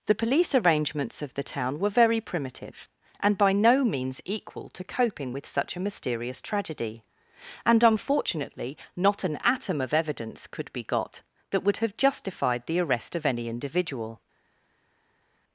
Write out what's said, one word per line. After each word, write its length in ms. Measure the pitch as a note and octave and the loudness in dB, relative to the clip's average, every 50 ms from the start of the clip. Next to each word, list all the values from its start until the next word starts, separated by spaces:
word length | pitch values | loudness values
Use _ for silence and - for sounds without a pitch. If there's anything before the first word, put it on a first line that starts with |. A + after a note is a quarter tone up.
| _ | _
The 80 | - G#3 | 0 0
police 400 | - A3+ A#3 C4 D#4 F4 - - | 2 2 2 4 2 2 4 2
arrangements 640 | B3 F3+ F3+ D#3+ D3+ D3+ - - D3+ C#3 A#2 - - | 4 4 4 4 4 0 0 -2 -2 -4 -2 -4 -6
of 140 | D3+ C#3 _ | -6 -4 _
the 80 | - C#3 | -6 -6
town 340 | - - C#3+ B2+ B2+ C#3 | -4 -2 -2 -2 -2 -2
were 120 | D#3 F#3+ G#3 | 0 -2 0
very 300 | G3+ B3 A#3 A3+ A3+ A3+ | 4 4 4 4 4 0
primitive, 720 | A3 - - D#3+ C#3 B2+ - - - - - - - _ _ _ _ _ _ _ | -2 -2 -4 -4 -4 -4 -6 -10 -12 -12 -14 -16 -20 _ _ _ _ _ _ _
and 180 | - G#3 G3+ | 0 0 4
by 160 | F3 G#3 G3 G3 | 4 4 4 4
no 320 | G3+ G#3 A3+ B3+ C#4 C#4 | 6 6 6 6 6 4
means 340 | A3 D#3+ C3 B2+ C3 B2+ - - | 2 0 0 -2 -2 -4 -6 -6
equal 420 | - G#3 - _ - - A#2 A2+ A#2 | -6 -6 -6 _ -10 -12 -10 -10 -10
to 140 | - - F#3 | -10 -10 -10
coping 480 | - - - B3 A3+ - - C#3+ B2+ | -6 0 0 0 0 0 -4 -6 -6
with 160 | B2 C#3 - | -6 -6 -8
such 300 | - - D3 - - - | -2 -2 -2 -2 -2 -6
a 40 | F3+ | -4
mysterious 600 | F#3 G3+ - - - B2+ A#2+ A2+ A#2+ B2 B2+ - | -4 -4 -4 -4 -4 -2 -2 -2 -2 -6 -6 -8
tragedy, 640 | - - - G3+ G3 - D#3 - A#2+ A2 A2 A2+ _ _ _ _ _ _ _ - - - - - - | -6 -4 -4 -2 -2 -4 -4 -4 -4 -6 -6 -10 _ _ _ _ _ _ _ -20 -20 -18 -18 -2 2
and 180 | A#3 A#3 A3 A#3+ | 4 6 8 8
unfortunately 960 | A#3 A3 G#3+ - - C#4 D4 - - - D#3 C3 - _ - A#2+ C3 D3+ - - - _ | 6 6 4 0 0 0 0 0 -2 -4 -4 -6 -6 _ -6 -6 -6 -6 -12 -18 -14 _
not 300 | F3 F3+ G3 G3+ - - | 2 2 2 2 2 -2
an 100 | E3 D3+ - - | -2 -2 0 0
atom 380 | G3+ C4 A3 - - E3+ C#3+ | 0 0 0 -2 -2 0 -2
of 100 | C3 B2 | 0 2
evidence 560 | - D#3 D#3+ D#3 C#3+ - A2+ A2 - - - | 2 0 0 0 -4 -4 -6 -8 -8 -10 -12
could 240 | - - - D3 - | -10 -8 -8 -8 -6
be 120 | - B2 A2+ | -8 -10 -4
got 380 | - B2+ A2+ - - - - _ _ _ _ _ _ | 0 0 0 0 -2 -10 -20 _ _ _ _ _ _
that 140 | - G3+ F3 | -4 0 0
would 140 | G3+ G3 | 0 0
have 200 | - A3+ G#3+ - | 2 -2 -2 0
justified 680 | - C4+ C4+ C4 - - F#3+ - - C#3+ B2+ B2 B2 _ | 2 2 2 2 0 -8 -8 -4 -2 0 0 0 -2 _
the 140 | - E3 F3+ | -2 -2 -2
arrest 340 | F3 D3 B2+ A#2 - - - | 2 2 0 0 0 -4 -6
of 120 | E3 D3 | -2 0
any 240 | D3 B2 A#2 A#2 A#2 | 0 -2 0 -4 -4
individual. 720 | A2+ A#2+ C3 C#3 C#3+ F3+ F3 - C3+ A#2+ A2 A2+ A2+ - _ _ _ _ _ _ _ _ _ _ _ _ _ _ _ _ _ _ _ _ _ _ _ _ _ _ | -4 -6 -6 -2 -2 -2 -2 0 -4 -6 -6 -8 -10 -14 _ _ _ _ _ _ _ _ _ _ _ _ _ _ _ _ _ _ _ _ _ _ _ _ _ _